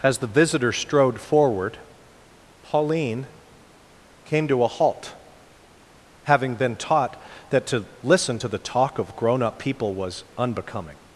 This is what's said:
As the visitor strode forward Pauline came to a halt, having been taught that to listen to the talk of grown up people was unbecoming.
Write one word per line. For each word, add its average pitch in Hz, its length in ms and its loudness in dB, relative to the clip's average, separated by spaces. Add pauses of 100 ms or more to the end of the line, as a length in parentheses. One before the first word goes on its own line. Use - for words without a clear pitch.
As 135 140 2
the 127 100 -6
visitor 135 440 2
strode 131 480 0
forward 117 580 0 (840)
Pauline 147 640 -2 (960)
came 156 240 0
to 131 160 2
a 117 40 4
halt, - 480 -2 (1080)
having 131 320 4
been 117 200 0
taught 143 440 -2 (320)
that 135 160 2
to 113 180 -2 (180)
listen 135 340 2
to 113 120 -6
the 101 100 -4
talk - 380 0
of - 180 -4
grown 123 280 2
up 110 160 -2
people 117 360 -4
was 92 300 -6 (140)
unbecoming. 98 580 -6 (200)